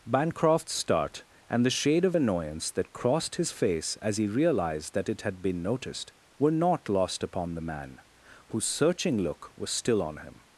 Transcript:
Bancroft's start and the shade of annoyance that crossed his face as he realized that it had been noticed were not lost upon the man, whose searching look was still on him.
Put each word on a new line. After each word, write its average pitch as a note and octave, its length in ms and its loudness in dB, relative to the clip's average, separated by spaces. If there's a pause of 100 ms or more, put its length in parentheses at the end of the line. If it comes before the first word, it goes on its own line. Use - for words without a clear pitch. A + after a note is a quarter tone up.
Bancroft's D#3+ 680 2
start - 520 0 (220)
and A#2+ 180 2
the B2+ 40 4
shade D#3 360 2
of F3+ 120 2
annoyance E2+ 560 0
that - 220 -4
crossed D3 420 0
his E3+ 160 -2
face F2 460 0
as G#2 200 -2
he G#2+ 100 2
realized G2+ 680 0
that - 160 -2
it G#2 140 -6
had F#2 200 -4
been F2+ 180 0
noticed F#2 520 -4 (260)
were D3 120 4
not E3 380 0
lost F#2+ 340 0
upon F2 320 -4
the E2 60 -6
man, C#2+ 400 -8 (480)
whose A2 160 -2
searching D#3+ 520 2
look E2 400 -2
was G2+ 140 -8
still A2 300 2
on D#2 180 -4
him. C#2+ 240 -18 (140)